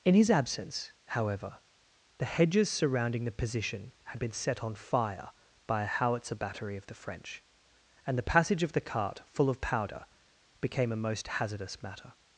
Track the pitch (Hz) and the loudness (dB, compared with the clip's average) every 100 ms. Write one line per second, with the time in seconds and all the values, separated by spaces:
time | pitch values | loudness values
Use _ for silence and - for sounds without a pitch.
0 | 185 190 220 185 123 - 98 - - - | 8 8 8 4 2 -6 -8 -10 -12 -16
1 | - 123 107 101 98 - _ _ _ _ | -6 -2 0 -2 -6 -12 _ _ _ _
2 | _ - 127 - 170 196 208 - 147 127 | _ -6 -4 4 4 6 2 2 2 2
3 | 117 117 120 - 117 117 101 104 - _ | 0 0 -4 -2 -2 -2 -4 -6 -12 _
4 | - 113 117 - - 123 113 107 - 131 | -14 -6 -6 -2 -4 -2 -4 -8 0 0
5 | 110 95 - - _ _ - 110 104 - | 2 -4 -12 -18 _ _ -4 -2 0 0
6 | 123 120 - 107 101 - 107 98 - 107 | 0 0 -4 -6 -6 -6 -8 -8 -10 -12
7 | - 90 - - _ _ _ _ _ _ | -10 -10 -12 -16 _ _ _ _ _ _
8 | - 123 - 170 165 180 165 - - 117 | -2 -2 6 4 6 2 2 0 -2 -2
9 | 98 - - - 139 123 - 120 101 - | -2 -4 -10 2 2 2 -2 -2 -2 -8
10 | - _ _ _ _ _ - - 120 110 | -16 _ _ _ _ _ -4 0 0 0
11 | 110 110 - - 113 104 95 - 98 92 | -2 -4 -4 -4 -4 -4 -8 -10 -12 -12
12 | - - _ | -18 -20 _